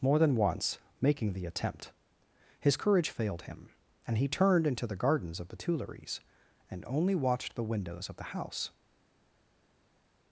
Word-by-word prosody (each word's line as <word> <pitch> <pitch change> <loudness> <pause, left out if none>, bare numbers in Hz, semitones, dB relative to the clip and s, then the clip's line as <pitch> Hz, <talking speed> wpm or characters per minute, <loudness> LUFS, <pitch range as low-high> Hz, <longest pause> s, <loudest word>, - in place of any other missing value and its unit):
More 140 +3 +6
than 155 -4 +6
once, 100 -7 +2 0.2
making 135 -7 +2
the 90 -1 -5
attempt, 85 - -4 0.7
his 145 -2 +5
courage 185 +1 +3
failed 100 -7 -3
him, - - -13 0.4
and 115 - 0
he 135 +5 +3
turned 180 +2 +5
into 125 -5 0
the 105 - -5
gardens 90 - +1
of 90 0 -9
the - - -11
Tuileries, 170 -6 -4 0.5
and 90 - -8
only 160 +10 +2
watched 130 -8 0
the 115 -2 -3
windows 95 -4 -4
of - - -10
the - - -9
house. - - -4
125 Hz, 155 wpm, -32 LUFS, 100-155 Hz, 0.7 s, More